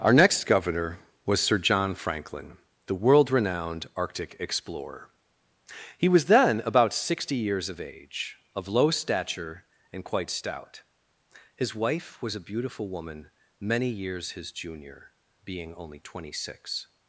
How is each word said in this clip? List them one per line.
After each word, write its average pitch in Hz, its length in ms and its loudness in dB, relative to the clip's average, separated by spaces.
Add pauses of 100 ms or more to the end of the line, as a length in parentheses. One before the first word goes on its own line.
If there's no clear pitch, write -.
Our 110 120 6
next 170 320 8
governor 87 520 2 (280)
was 101 160 2
Sir 107 160 2
John 98 360 2
Franklin, - 640 -8 (280)
the 98 100 -2
world 131 360 6
renowned 87 560 0 (100)
Arctic 87 420 -6
explorer. 73 720 -8 (880)
He 180 100 2
was 170 200 6
then 175 340 6
about 117 320 4
sixty - 420 -4
years 101 320 0
of 87 140 -8
age, 71 560 -10 (180)
of 95 140 -6
low 131 220 4
stature 90 760 -4 (260)
and 95 140 -10
quite 92 240 -2
stout. - 540 -8 (680)
His 110 220 -4
wife 120 460 -4
was 113 120 -4
a 98 140 -10
beautiful 113 400 -6
woman, 80 420 -10 (300)
many 117 300 0
years 95 480 -6
his 82 160 -12
junior, 73 580 -12 (320)
being 85 320 -8
only 78 240 -14
twenty 82 320 -12
six. - 580 -10 (180)